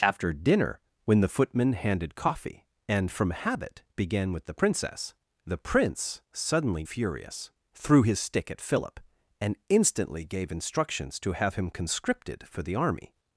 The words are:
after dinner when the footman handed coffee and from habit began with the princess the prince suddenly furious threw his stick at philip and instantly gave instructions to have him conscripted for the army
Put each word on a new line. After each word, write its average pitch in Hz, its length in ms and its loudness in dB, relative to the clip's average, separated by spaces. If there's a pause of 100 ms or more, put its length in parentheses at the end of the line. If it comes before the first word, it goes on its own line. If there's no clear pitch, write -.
after 98 320 0
dinner 87 480 2 (240)
when 107 160 6
the 92 80 4
footman 127 440 2
handed 92 420 -2
coffee - 500 -6 (240)
and 98 220 2
from 98 180 0
habit - 540 -6 (120)
began 95 380 -2
with 80 120 -6
the 87 80 -10
princess - 600 -2 (320)
the 85 140 -4
prince - 640 -2 (120)
suddenly 120 500 -2
furious - 680 -6 (220)
threw 143 300 6
his 107 180 4
stick - 300 -4
at - 100 -10
philip - 400 -2 (400)
and 104 160 -2 (140)
instantly 101 540 2
gave 92 280 -6
instructions - 680 -4
to 95 120 -2
have 98 220 0
him 90 160 -2
conscripted - 760 -6
for - 160 -8
the 87 120 -4
army 185 400 -2 (220)